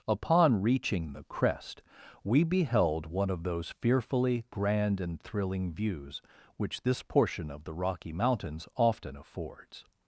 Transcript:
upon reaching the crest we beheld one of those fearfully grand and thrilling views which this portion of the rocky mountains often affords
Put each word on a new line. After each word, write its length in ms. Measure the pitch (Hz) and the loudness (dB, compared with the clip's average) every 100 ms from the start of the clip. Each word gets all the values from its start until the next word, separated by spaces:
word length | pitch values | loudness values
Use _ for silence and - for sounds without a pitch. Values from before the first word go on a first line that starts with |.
| - | -2
upon 540 | 107 - 170 160 104 | -4 2 6 6 6
reaching 520 | 110 131 - 95 78 | 4 2 0 -2 -2
the 100 | 71 | -8
crest 580 | - - 120 - - - _ - - - | -10 0 2 0 -10 -18 _ -20 -20 -10
we 200 | 98 131 | 0 2
beheld 600 | 165 185 147 113 85 78 | 4 2 2 4 4 2
one 240 | 80 90 98 | -2 -2 0
of 140 | 90 | 0
those 260 | 85 85 82 | -2 -2 -4
fearfully 800 | - 113 131 - 127 127 120 - | -2 2 2 0 0 0 -2 -4
grand 500 | - 101 107 104 98 | -2 0 2 2 0
and 200 | 87 80 | -2 -6
thrilling 520 | - 107 95 95 90 | -6 -2 -2 -2 -2
views 500 | 80 107 82 69 - _ - - - | -2 -4 -4 -8 -14 _ -20 -20 -6
which 260 | 104 - | -4 -2
this 200 | 127 127 | -2 -2
portion 480 | - 143 110 - 78 | 0 2 2 -2 -8
of 140 | 76 | -8
the 80 | 80 | -8
rocky 400 | 80 90 90 82 | -4 -2 -4 -6
mountains 540 | 82 120 123 87 78 - - | 0 0 0 -2 -8 -10 0
often 400 | 117 110 78 71 | 2 2 -10 -12
affords 680 | - - 78 - - - - _ | -12 -8 -8 -10 -20 -20 -20 _